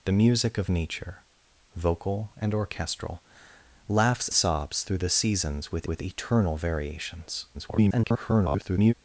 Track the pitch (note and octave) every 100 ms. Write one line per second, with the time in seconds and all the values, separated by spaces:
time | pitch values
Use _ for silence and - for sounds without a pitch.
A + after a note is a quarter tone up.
0 | - G2 A2+ A#2+ A#2 - F#2 F2 D#2+ -
1 | - - _ _ _ _ _ F2 E2+ E2+
2 | G2 G2+ G#2+ - G#2+ G#2+ G2+ - E2+ -
3 | - F2+ _ - - - _ - - G#2
4 | A#2 B2 - - F#2 D#2 D2 - - F#2
5 | F2+ - A2 G2 D#2+ D2 - E2 - E2
6 | F2+ - - A#2 F#2 D#2 E2+ D#2+ D2 D#2
7 | - E2+ D#2+ - - - - - G#2 A#2+
8 | A2 A#2 - A2 F2 E2 - F#2 G#2+ A#2